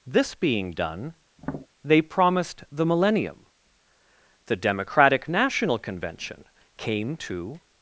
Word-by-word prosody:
This 245 - +1
being 100 -6 -1
done, 95 - -6 0.7
they 155 +2 +6
promised 180 +2 +1
the 165 +3 -1
millennium. 185 +4 +1 1.0
The - - -1
Democratic 135 +9 +3
National 190 - +1
Convention 95 -5 -10 0.3
came 110 +8 -4
to 90 - -9
145 Hz, 100 wpm, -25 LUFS, 105-170 Hz, 1.0 s, they